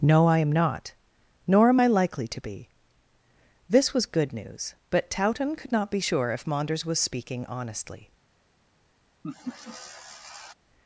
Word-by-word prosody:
"No, 155 +2 +7
I 165 -1 +5
am 150 -2 +1
not, 165 +1 -1 0.5
nor 205 +6 +7
am 255 0 +5
I 245 -1 +5
likely 180 - 0
to - - -8
be." 100 -4 -13 1.0
This 255 +6 +4
was 250 -5 +1
good 155 -9 -2
news, 110 -4 -9 0.2
but 175 - 0
Towton 260 +10 -1
could 275 -4 -15
not 210 -2 0
be 200 -1 -2
sure 125 -9 0
if 110 - -7
Maunders 155 +2 -3
was 165 0 -1
speaking 125 -1 -4
honestly. 125 -3 -10
165 Hz, 140 wpm, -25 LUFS, 130-210 Hz, 1.0 s, No